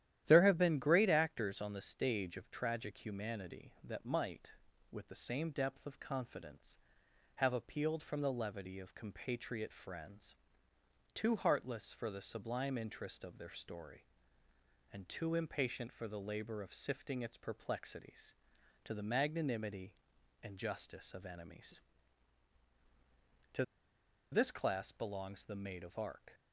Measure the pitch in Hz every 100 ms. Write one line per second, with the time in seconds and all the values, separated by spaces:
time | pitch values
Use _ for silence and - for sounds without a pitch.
0 | _ _ - 160 196 170 175 151 143 175
1 | 214 156 160 - 104 98 104 101 - -
2 | 131 110 90 95 - - 120 117 107 -
3 | 107 98 107 113 90 - 120 - 120 113
4 | 117 160 110 85 - - - _ _ 104
5 | - - - 127 165 139 135 - 143 -
6 | - 135 123 - 82 69 - - _ _
7 | _ _ _ - 135 123 - 151 151 156
8 | - 147 143 123 107 101 92 95 92 -
9 | 107 - - 123 - 113 107 - - 87
10 | 78 101 - - _ _ _ _ _ _
11 | _ - 226 220 180 143 127 113 - -
12 | 113 98 - 110 110 123 139 127 110 -
13 | 98 - 92 87 85 - - 85 76 -
14 | _ _ _ _ _ _ _ _ _ 104
15 | 92 - 165 165 160 - 131 - 113 -
16 | 110 104 98 107 107 107 95 - - 135
17 | - 127 120 - - 107 - 117 - -
18 | - - - - _ _ - _ - 107
19 | 104 123 151 160 151 117 107 98 92 -
20 | _ _ _ _ 107 92 110 98 - 87
21 | - 95 92 87 85 82 - - _ _
22 | _ _ _ _ _ _ _ _ _ _
23 | _ _ _ _ - - 131 _ _ _
24 | _ _ _ 165 254 - 117 95 - -
25 | 110 101 95 98 - 101 101 92 87 -
26 | 104 - - - _